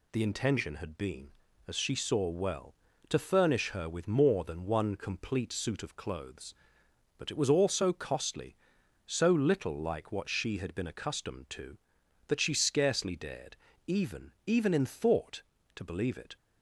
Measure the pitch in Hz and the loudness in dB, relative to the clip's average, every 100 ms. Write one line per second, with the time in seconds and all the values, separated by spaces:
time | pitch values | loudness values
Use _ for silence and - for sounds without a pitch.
0 | _ 117 107 98 131 131 85 71 80 78 | _ 0 0 2 2 2 -2 -8 -10 -4
1 | 101 69 69 - _ _ - - - 135 | -6 -6 -14 -20 _ _ -10 -6 -4 -2
2 | - 117 90 85 95 73 67 _ _ _ | 0 0 0 -2 -4 -4 -10 _ _ _
3 | _ 151 - 190 175 120 - 98 82 85 | _ -2 4 4 6 2 0 -4 -6 -6
4 | 92 117 143 98 80 82 92 110 107 95 | 0 6 6 6 -2 -6 0 2 2 -2
5 | - 92 - 131 113 - - 98 - - | -6 -8 -2 -2 -2 -4 -4 -4 -8 -8
6 | - 87 65 64 - - _ _ _ _ | -6 -6 -8 -14 -18 -18 _ _ _ _
7 | _ _ - - 135 156 196 - 185 180 | _ _ -10 0 4 6 6 4 2 0
8 | - 139 - 76 64 - _ _ _ _ | -2 -2 -2 -6 -12 -18 _ _ _ _
9 | - - 170 170 135 127 90 73 80 78 | -8 2 4 6 4 2 -2 -2 -4 -4
10 | - 101 - - 117 98 90 90 85 - | -4 -6 -4 -4 -2 -4 -4 -6 -6 -6
11 | 151 - - 65 65 - 65 78 _ _ | -6 -4 -8 -12 -14 -12 -12 -16 _ _
12 | _ _ - 147 - 139 - 143 139 123 | _ _ -2 0 0 2 2 4 2 2
13 | 92 85 73 64 64 - - _ - 190 | -4 -6 -8 -10 -14 -20 -20 _ -2 -2
14 | 160 67 65 _ - 233 214 160 131 - | -2 -6 -14 _ 0 2 4 4 2 2
15 | 233 175 - - _ _ _ - 90 87 | 4 4 2 -16 _ _ _ -14 -8 -2
16 | 123 - - - _ _ | -2 -4 -12 -18 _ _